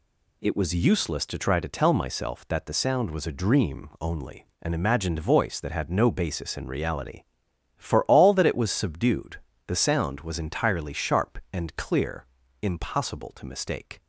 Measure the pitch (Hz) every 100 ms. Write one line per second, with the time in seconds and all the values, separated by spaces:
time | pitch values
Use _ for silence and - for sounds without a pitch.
0 | _ _ _ _ 104 - 87 87 117 208
1 | - 76 - 87 - 90 78 - 160 127
2 | 65 - 58 60 - 80 - - 131 131
3 | 104 78 80 69 92 139 87 69 76 -
4 | 80 82 65 - _ _ 82 82 101 120
5 | 92 80 90 147 73 - 73 80 73 90
6 | 120 82 85 - - - 65 69 80 76
7 | 60 - _ _ _ _ _ _ - 113
8 | - 135 190 190 165 - 110 - 87 80
9 | 120 78 - - _ _ - 92 - 147
10 | 78 69 82 78 78 - 113 90 76 71
11 | - 131 - - - 92 82 - - 160
12 | 69 50 - _ _ _ 104 85 - 139
13 | - 73 53 - 67 65 - 71 - -